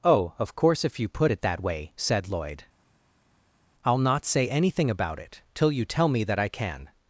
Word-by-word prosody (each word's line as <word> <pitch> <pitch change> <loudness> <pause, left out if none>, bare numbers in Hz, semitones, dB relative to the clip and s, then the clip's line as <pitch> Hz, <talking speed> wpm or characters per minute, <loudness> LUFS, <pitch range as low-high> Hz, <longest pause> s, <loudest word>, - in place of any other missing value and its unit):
"Oh, 125 - +5
of - - -4
course, 165 -1 +4
if - - -3
you 110 - -1
put 155 +7 +1
it - - -2
that 85 0 -1
way," 85 -4 -5
said 100 -5 -1
Lloyd, 75 -6 -6 1.2
"I'll 120 +1 +3
not 130 +2 +2
say 130 -4 +2
anything 165 0 +2
about 90 -7 -3
it - - -18
till 155 0 +3
you 125 -6 -2
tell 165 +7 +2
me 120 -7 +1
that 105 -2 -1
I 100 - +2
can." 85 - -7
115 Hz, 205 wpm, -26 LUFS, 90-145 Hz, 1.2 s, Oh